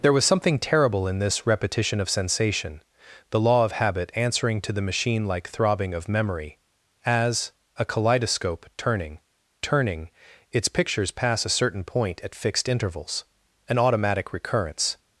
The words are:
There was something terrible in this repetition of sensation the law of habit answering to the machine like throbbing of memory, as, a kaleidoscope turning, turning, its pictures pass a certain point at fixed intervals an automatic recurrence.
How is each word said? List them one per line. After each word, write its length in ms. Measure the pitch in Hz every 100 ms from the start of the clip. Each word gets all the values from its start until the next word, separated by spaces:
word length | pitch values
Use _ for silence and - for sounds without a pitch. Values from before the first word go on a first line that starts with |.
There 120 | 147
was 120 | 139
something 320 | - 190 180 143
terrible 500 | - 156 135 101 95
in 120 | 95
this 260 | 101 -
repetition 560 | - 110 101 - 107 107
of 80 | 95
sensation 720 | - 92 - 110 98 87 78 _ _ - - _
the 100 | 110
law 260 | 113 123
of 80 | 113
habit 380 | - 107 92 90
answering 460 | 110 120 - 120 107
to 120 | -
the 80 | 101
machine 440 | 98 - 120 113
like 220 | 104 90 -
throbbing 460 | - 107 101 95
of 160 | 85 82
memory, 500 | 107 107 85 76 - _ _ _ _
as, 460 | - 120 120 117 - _ _ -
a 80 |
kaleidoscope 800 | 113 113 110 123 113 - 92 82 - -
turning, 420 | 127 107 78 78 _ _ _ _
turning, 480 | - 147 120 80 82 _ - - _
its 160 | 120 -
pictures 440 | - 175 - 95
pass 340 | - 123 113
a 40 | -
certain 340 | - 123 95
point 360 | 90 127 104 85
at 120 | 101
fixed 320 | - 110 - -
intervals 580 | 123 98 82 76 - - _ _ _ -
an 80 | 123
automatic 560 | 127 113 104 98 -
recurrence. 640 | 90 - 117 82 - - - _ _